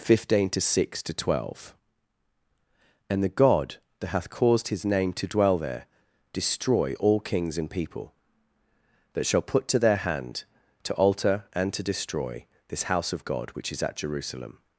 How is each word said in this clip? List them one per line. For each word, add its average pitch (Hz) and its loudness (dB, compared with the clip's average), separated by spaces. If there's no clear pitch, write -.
Fifteen 104 4
to 95 -2
six - 0
to - -6
twelve - -4
And 98 0
the 95 0
God 92 4
that 95 -6
hath 85 -4
caused 117 2
his 95 -4
name 95 2
to - -6
dwell 98 4
there 64 -6
destroy 85 0
all 107 4
kings 85 -2
and 80 -4
people, - -6
that 73 -2
shall 90 2
put - 0
to 127 2
their 110 6
hand 71 -4
to - -4
alter 98 2
and 95 -2
to 101 -6
destroy 67 -4
this - -6
house 90 -2
of 82 -8
God 62 -6
which - -10
is 73 -6
at - -4
Jerusalem. 67 -8